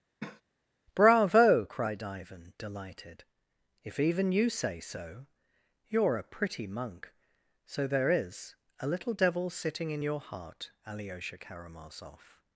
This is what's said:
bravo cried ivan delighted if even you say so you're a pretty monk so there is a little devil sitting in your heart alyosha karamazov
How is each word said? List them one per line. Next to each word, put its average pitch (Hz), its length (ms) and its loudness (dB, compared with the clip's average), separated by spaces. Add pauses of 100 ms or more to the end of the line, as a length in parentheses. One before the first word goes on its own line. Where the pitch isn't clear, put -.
(960)
bravo 214 720 8
cried 107 360 -4
ivan 92 540 -10
delighted 98 680 -12 (600)
if - 160 -8
even 170 340 2
you 220 160 4
say 90 320 -4
so 92 460 -12 (600)
you're 202 300 2
a 98 60 -4
pretty - 440 -6
monk 101 460 -8 (540)
so 139 200 -4
there 135 220 2
is 113 460 -2 (240)
a - 80 -4
little 180 260 -2
devil 180 380 2
sitting 160 400 -4
in 147 120 -4
your 147 200 -2
heart 87 500 -12 (160)
alyosha 98 520 -8
karamazov 82 1040 -14 (140)